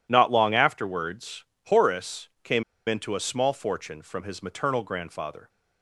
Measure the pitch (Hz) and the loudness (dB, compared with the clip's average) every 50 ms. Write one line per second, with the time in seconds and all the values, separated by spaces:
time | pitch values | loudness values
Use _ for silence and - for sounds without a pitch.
0 | _ - 120 123 120 - 120 113 110 107 107 117 139 151 - - 113 98 90 87 | _ 4 6 6 6 6 6 4 4 4 4 4 4 4 2 -2 -6 -4 -4 -4
1 | 82 82 92 117 - - - - _ _ _ _ _ - 202 226 202 113 90 90 | -4 -6 -8 -10 -12 -14 -14 -16 _ _ _ _ _ 2 4 4 4 4 2 -2
2 | - - - - - _ _ _ _ - 131 117 113 _ _ _ _ 113 110 104 | -6 -10 -12 -12 -14 _ _ _ _ -2 0 0 0 _ _ _ _ -4 -4 -4
3 | - - 101 95 - - - 123 127 139 135 - - 110 92 85 - - 80 76 | -4 -6 -6 -4 -4 -4 -2 0 0 0 0 -2 -4 -4 -4 -4 -8 -12 -14 -14
4 | - - - 95 92 101 92 - - 90 _ - - 139 131 120 107 - 98 90 | -14 -10 -10 -8 -8 -8 -12 -10 -10 -12 _ -4 -2 -2 -2 -2 -4 -4 -6 -6
5 | 85 82 - - 78 76 - 50 - _ _ _ _ _ _ _ | -6 -8 -8 -8 -8 -8 -10 -14 -20 _ _ _ _ _ _ _